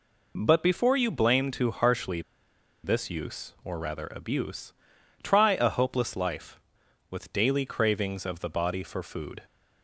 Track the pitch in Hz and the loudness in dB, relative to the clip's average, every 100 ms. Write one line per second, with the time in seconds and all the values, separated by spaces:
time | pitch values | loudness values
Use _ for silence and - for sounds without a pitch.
0 | _ _ _ - 107 160 180 175 247 269 | _ _ _ -2 4 6 4 2 2 2
1 | 240 147 113 131 135 - 123 - 123 120 | 0 2 4 4 2 -2 -2 4 2 2
2 | - 87 - _ _ _ _ _ - 117 | -2 -6 -6 _ _ _ _ _ -2 -2
3 | - 82 82 - - - 92 85 80 78 | 0 -6 -6 -10 -16 -12 -8 -4 -4 -6
4 | 80 - 85 143 - - - _ _ _ | -8 -10 -4 -4 -4 -8 -14 _ _ _
5 | _ _ - 202 214 185 117 - 127 127 | _ _ 2 4 4 4 2 2 0 0
6 | 120 - 90 82 - - _ _ _ _ | -2 -2 -2 -2 -10 -20 _ _ _ _
7 | _ 92 - 101 117 139 131 - 110 104 | _ -10 -6 0 2 2 -2 0 2 2
8 | 98 95 92 87 85 87 87 92 95 92 | -2 -2 -6 -6 -4 -2 -2 -2 -6 -8
9 | 87 85 76 - - _ _ _ | -8 -8 -8 -12 -18 _ _ _